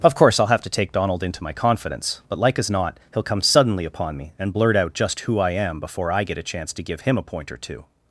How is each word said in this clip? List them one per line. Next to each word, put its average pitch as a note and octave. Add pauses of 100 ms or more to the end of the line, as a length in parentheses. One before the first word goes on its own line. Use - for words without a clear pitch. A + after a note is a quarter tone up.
Of D#3+
course C3+
I'll G#2+
have A2+
to -
take G2+
Donald F#2+
into F2+
my D#2
confidence; -
but -
like B2+
as G#2+
not F#2+ (140)
he'll A2+
come G#2
suddenly A2+
upon D#2
me, C#2+
and F#2+
blurt A2
out F2+
just -
who A2+
I F2+
am F2
before E2+
I G2+
get E2+
a D#2+
chance E2
to -
give E2+
him C3
a E2+
point D2+
or B1
two. - (240)